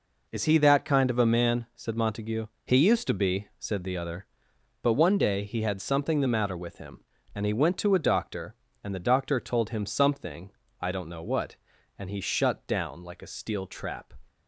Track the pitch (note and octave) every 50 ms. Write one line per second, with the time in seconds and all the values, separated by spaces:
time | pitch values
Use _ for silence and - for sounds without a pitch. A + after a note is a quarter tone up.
0 | _ _ _ _ _ _ - G#2 - D3+ D#3 D#3 C#3+ C#3+ C#3+ C#3+ - - D3 C3+
1 | C3 B2+ A#2+ B2 A#2+ A2+ A#2 A#2 A#2+ A#2+ A#2+ A#2+ A#2+ _ _ - - A#2+ A2 A2+
2 | A2+ A2 G#2+ - G#2+ A2 A2 A2 A2 - _ _ _ - B2+ C3 D3+ G3+ A#3+ A3
3 | - - A2+ F2+ G2+ F#2 F2+ G2 G#2 _ _ _ - - A2 F#2+ F2+ F#2 F#2 F2
4 | E2+ E2+ E2+ F#2 - _ _ _ _ _ _ _ _ _ _ _ - A#2+ A2+ B2+
5 | D#3+ F#3 G#3 F#3+ C3 G#2+ G2 G2 G#2 G2+ - A2+ G#2+ A2 G2+ G2 - - C#3 C#3+
6 | C#3+ - D#3 D3 C#3 B2 A#2 A2 G#2 F#2+ F#2 E2+ F2 E2+ - - D#2+ C#2+ - -
7 | _ _ _ _ _ - - G#2 G#2 G#2 G#2+ A2 C#3+ E3+ F3+ - - G#3 G3 F3+
8 | C#3 B2 G2+ F#2 E2+ _ - E2+ E2 G2 - _ _ _ _ _ - G2+ G2 F#2
9 | F2 A#2 B2+ C3+ - - C#3 A#2+ - - - A#2 A2+ - A#2+ G#2+ G2+ - - -
10 | C#3 C#3+ C#3+ - - E2 D2 D#2 F#2 G2+ _ _ _ _ _ _ - F#2 F#2 F#2+
11 | E2+ D#2+ E2+ E2 E2 G2+ C3 A#2 D#2 - - _ _ _ _ _ _ _ _ -
12 | G2 F#2 G2+ G2 F2+ - - - C3+ B2+ B2 - _ - A2+ F#2+ F2 D2+ C#2 E2+
13 | F2+ F2 F2 - - - - - - - G#2 G2 F#2+ - - - - F2+ C#2+ B1+
14 | - _ - - - _ _ _ _